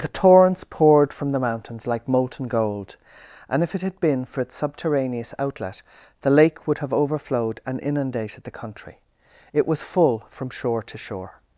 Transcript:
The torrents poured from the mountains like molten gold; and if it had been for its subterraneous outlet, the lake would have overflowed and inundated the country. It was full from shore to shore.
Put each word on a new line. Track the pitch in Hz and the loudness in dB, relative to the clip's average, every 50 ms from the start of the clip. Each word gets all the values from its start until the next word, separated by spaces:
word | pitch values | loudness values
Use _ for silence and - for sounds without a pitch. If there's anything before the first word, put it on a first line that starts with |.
The | - | -8
torrents | - - - - 185 185 185 185 185 185 - - | -8 -4 2 6 8 8 8 8 6 2 -2 -6
poured | _ - - 160 156 151 147 147 139 - | _ -2 4 6 6 8 6 6 2 0
from | - 147 143 | -6 -4 -2
the | 139 135 | -2 0
mountains | 127 120 113 113 - - 117 113 - | 0 -2 -2 -4 -8 -12 -12 -8 -4
like | 120 117 117 _ | -4 -4 -4 _
molten | - 131 127 127 123 - - 131 | 0 0 0 0 -2 -6 -10 -8
gold; | 117 120 113 110 104 104 104 98 - - _ _ _ - - - - - - - | -2 -2 0 0 0 -2 -6 -8 -12 -16 _ _ _ -20 -20 -20 -20 -20 -20 -10
and | - 123 143 | -4 -2 -2
if | 170 160 - | -2 -2 -4
it | 175 185 | -6 -6
had | 190 - _ | -6 -4 _
been | - 156 139 131 127 | 0 0 0 0 -4
for | - - 139 | -6 -6 -6
its | 123 - - | -6 -6 -4
subterraneous | - 151 143 - - - 165 147 139 131 127 123 117 113 - - | -6 -6 -6 -6 -6 -4 -2 0 0 0 -2 -4 -6 -8 -8 -6
outlet, | - 139 139 - - 110 92 95 - _ _ - - - _ _ _ - | -6 -6 -6 -6 -8 -10 -10 -10 -14 _ _ -20 -20 -20 _ _ _ 2
the | 139 | 4
lake | 139 147 156 160 - - - | 6 6 6 4 2 -4 -4
would | - 147 - | -4 -4 -4
have | 151 131 | -2 -2
overflowed | 135 123 147 139 151 147 - - 135 120 113 113 110 - _ | 0 0 0 0 -2 -6 -4 -4 -2 -2 -2 -2 -6 -6 _
and | 127 131 - | -8 -8 -4
inundated | - 147 143 147 139 131 123 117 110 104 - - - | -4 -4 -2 -2 -4 -4 -4 -6 -6 -6 -10 -14 -16
the | 107 | -16
country. | - - - 110 107 - - 78 - _ _ _ _ _ _ _ _ - _ _ | -14 -12 -14 -14 -14 -14 -18 -18 -20 _ _ _ _ _ _ _ _ -20 _ _
It | - 151 - | -2 0 0
was | - 160 - - | 0 -2 -4 -4
full | - - 185 170 139 117 110 - _ | -4 2 2 4 4 2 -2 -6 _
from | - - 135 127 | -12 -10 -10 -10
shore | - - - 127 117 113 104 | -8 -6 -4 -2 -2 -2 -6
to | - - | -8 -14
shore. | 107 - - 107 95 92 - - _ _ _ _ | -14 -10 -10 -10 -10 -10 -12 -16 _ _ _ _